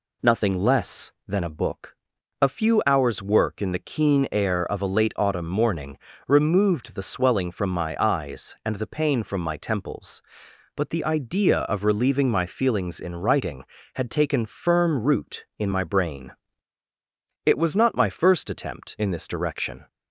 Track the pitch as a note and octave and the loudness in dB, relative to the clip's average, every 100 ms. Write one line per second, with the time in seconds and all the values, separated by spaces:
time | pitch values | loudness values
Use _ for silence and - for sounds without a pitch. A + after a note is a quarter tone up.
0 | _ _ B2 A#2 G2+ F#2 G#2 C3 - - | _ _ 0 2 2 2 2 2 0 -4
1 | - _ - F#2+ E2+ D2+ F2 - - _ | -6 _ -6 -4 -4 -2 -4 -4 -16 _
2 | _ _ _ _ C#3 - G#3+ A3+ C#3 C#3 | _ _ _ _ -2 0 2 2 4 2
3 | B2+ G#2+ G2 G#2+ D#2+ - F#2+ F2+ - - | 2 0 2 4 4 0 -2 -2 -4 0
4 | D3+ C#3+ C#3 G#2 G2 F2+ F2 G2 F#2+ G2 | 2 2 2 0 2 0 0 -2 0 2
5 | A2 - G2+ F#2 E2+ G2 A#2 E2+ C#2 C#2 | 0 2 0 0 -2 0 0 0 -6 -14
6 | - - - C#3+ D3+ F3+ G#3 D#3 - - | -20 -20 2 2 4 2 2 0 -4 -8
7 | - - B2+ G#2+ F2+ - G2 F2+ D#2+ D#2 | -8 0 2 2 -2 -2 -2 0 -2 0
8 | G#2+ E2+ C#2+ C#2 - - A2 G2+ G#2+ - | 0 0 -4 -8 -10 -8 -6 -4 -6 -4
9 | D#3 C3 G#2+ F#2+ E2 D2+ - G#2+ D#2 - | -2 -2 -2 -4 -4 -6 -4 -4 -4 -10
10 | - - _ - - - _ - C#3+ E3+ | -10 -12 _ -20 -20 -20 _ -6 -4 -2
11 | D#3 D#3+ B2 F#3+ G3 E2+ - G2+ G#2 G#2 | -2 -2 -2 0 2 2 0 0 0 2
12 | B2+ C3+ C3+ G2+ F2 - C3 G#2+ F2+ - | 2 2 2 0 -2 -2 0 0 -2 -6
13 | F2 F2 G2+ C#3 F#2 C2+ - - - - | -8 -2 0 2 0 -8 -16 -20 -12 -6
14 | B2 - D3 C3 A2 - - F3 E3+ C#3+ | -4 0 0 0 -2 -2 0 2 2 2
15 | A#2 A#2+ - - - _ G2+ F#2+ E2+ G2 | 2 0 -2 -16 -16 _ -2 0 0 0
16 | F2 C#2 C2 - _ _ _ _ _ _ | 0 -6 -14 -18 _ _ _ _ _ _
17 | _ _ _ _ - C#3+ E3 F#3 A3+ - | _ _ _ _ 0 2 2 2 2 2
18 | G#2 - F3+ F3+ - F2+ D2+ B1 - - | 0 2 2 2 -2 -6 -6 -10 -14 -4
19 | G#2 E2+ - E2+ E2+ - - B1 - _ | -2 -2 -4 -2 -4 -4 -8 -8 -18 _
20 | _ | _